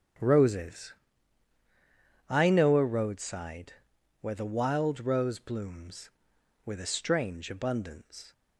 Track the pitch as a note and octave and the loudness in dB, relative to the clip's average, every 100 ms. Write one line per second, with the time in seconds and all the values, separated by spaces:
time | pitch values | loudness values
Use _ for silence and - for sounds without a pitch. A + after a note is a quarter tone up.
0 | _ _ A2+ D3 C3 G2 E2 - - - | _ _ 4 6 6 2 -10 -14 -20 -20
1 | _ _ _ _ _ _ _ _ _ _ | _ _ _ _ _ _ _ _ _ _
2 | _ _ _ C3 F3 F#3 D3 D3 C3+ A2+ | _ _ _ 2 6 6 6 6 4 0
3 | G#2+ G2+ - F#2 E2 E2 F2 - _ _ | -2 -4 -10 -10 -10 -12 -16 -20 _ _
4 | _ _ G#2+ G2+ G#2+ A2+ B2+ D3 D#3 C3+ | _ _ -8 -4 -4 0 0 2 0 -2
5 | A#2+ C3 B2+ A2+ - A#2 G2 F2 F2 - | 0 0 0 -4 -8 -6 -6 -12 -14 -16
6 | - _ _ _ _ _ - G2 F#2 - | -20 _ _ _ _ _ -10 -8 -6 -6
7 | - E3 A2 E2+ E2+ G2 B2+ B2 F#2 D2+ | -2 -2 -2 -8 -12 -6 -4 -4 -6 -14
8 | _ - - _ _ | _ -20 -20 _ _